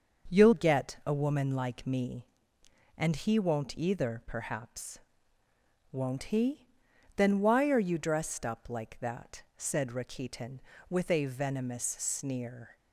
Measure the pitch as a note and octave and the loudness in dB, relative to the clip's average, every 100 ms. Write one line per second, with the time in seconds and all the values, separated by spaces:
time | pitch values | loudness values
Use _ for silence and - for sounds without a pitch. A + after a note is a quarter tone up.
0 | _ _ - F3+ G#3+ G3+ E3 C#3 - - | _ _ 0 8 8 8 4 4 0 -8
1 | - D3 D3 C#3+ C3+ C3 B2+ A#2+ C3 C3 | -4 -2 0 0 0 0 -4 -6 -4 -2
2 | B2 B2 - _ _ _ - _ _ - | -2 -8 -14 _ _ _ -20 _ _ -2
3 | D#3+ D3+ - A3 F3+ D3 - - E3+ F#3 | -2 0 2 2 2 0 -2 -2 -2 0
4 | B2+ A2+ - A2+ - A2 A#2+ - - - | -2 -2 -6 -8 -6 -10 -10 -14 -14 -16
5 | _ _ _ _ _ _ _ _ _ C3 | _ _ _ _ _ _ _ _ _ -6
6 | C3 C3+ - G#3+ B3 D4+ _ _ _ _ | -4 -4 -2 0 0 -2 _ _ _ _
7 | - - G3 G3+ G#3 A#3+ D4 C4 F3+ E3+ | -10 2 4 6 4 4 4 2 2 0
8 | D#3+ D#3 D#3 - A#2+ A2+ - A#2+ A2 - | 0 0 -2 -6 -6 -6 -6 -8 -8 -6
9 | B2 A#2+ - - - _ - D#3 C3 B2 | -6 -6 -12 -20 -20 _ -4 -2 -2 -4
10 | A#2+ - B2+ - A#2+ C3 - - - F3+ | -8 -8 -10 -8 -10 -12 -18 -20 -4 -4
11 | F3 E3 C#3 B2+ C#3 C3+ B2+ B2 - - | 2 0 0 -2 -2 -2 -4 -4 -6 -4
12 | - - C#3 B2+ A#2+ B2 A#2 - _ | -6 -4 -4 -4 -6 -12 -18 -20 _